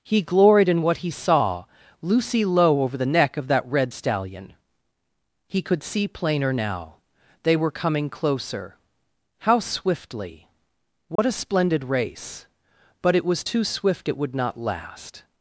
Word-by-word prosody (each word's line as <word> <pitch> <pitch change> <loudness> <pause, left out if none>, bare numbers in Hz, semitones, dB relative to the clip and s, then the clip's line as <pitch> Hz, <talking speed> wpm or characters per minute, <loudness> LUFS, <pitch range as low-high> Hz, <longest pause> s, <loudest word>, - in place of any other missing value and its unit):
He 215 -2 +1
gloried 200 +4 +7
in 170 -2 +3
what 170 +1 +1
he 175 -2 -6
saw 90 - +1 0.4
Lucy 225 +5 +1
low 175 -7 +4
over 135 +1 -2
the 130 - -2
neck 145 +1 +3
of 145 -3 -5
that 130 -3 +1
red 130 -2 0
stallion. 95 -2 -6 0.9
He 190 -1 -2
could 175 -5 -2
see 205 -1 -2
plainer 145 -8 -2
now. 90 -9 -5 0.5
They 165 0 +4
were 160 -1 0
coming 150 -1 -2
closer. 135 -9 -4 0.6
How 230 +2 +4
swiftly! 110 - -5 0.6
What 215 - 0
a 255 - +2
splendid 180 - 0
race! 130 -1 -5 0.6
But 180 0 +3
it 175 - +2
was 180 -1 0
too 230 -2 -1
swift 195 -3 -1
it - - -2
would 140 -2 -5
not 125 -3 -3
last. 105 -7 -9
155 Hz, 150 wpm, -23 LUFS, 130-180 Hz, 0.9 s, gloried